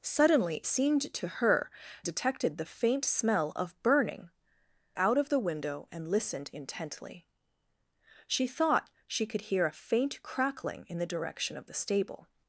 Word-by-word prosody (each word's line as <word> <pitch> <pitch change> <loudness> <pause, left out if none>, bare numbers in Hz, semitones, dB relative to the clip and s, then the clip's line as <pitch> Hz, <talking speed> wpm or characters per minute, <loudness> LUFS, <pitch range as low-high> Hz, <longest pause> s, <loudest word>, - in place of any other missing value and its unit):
Suddenly 295 - +4
seemed 285 +2 +2
to - - -3
her - - +3 0.3
detected 255 - -1
the 160 -1 -5
faint 255 +8 +1
smell 220 -10 +2
of 180 0 -5
burning. 240 -9 +3 0.7
Out 240 +5 +4
of 285 0 +2
the 285 - +4
window 150 - -3
and 165 -1 -8
listened 190 -8 -1
intently. 150 +4 -9 1.0
She 260 -1 +1
thought 310 +5 +2 0.2
she 220 - -1
could 215 -1 -4
hear 195 -4 +2
a 155 - -2
faint 250 - -1
crackling 265 +1 -3
in 175 -2 -7
the 175 - -1
direction 165 -2 -3
of - - -11
the - - -18
stable. 200 -1 -1
210 Hz, 150 wpm, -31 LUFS, 165-265 Hz, 1.0 s, Suddenly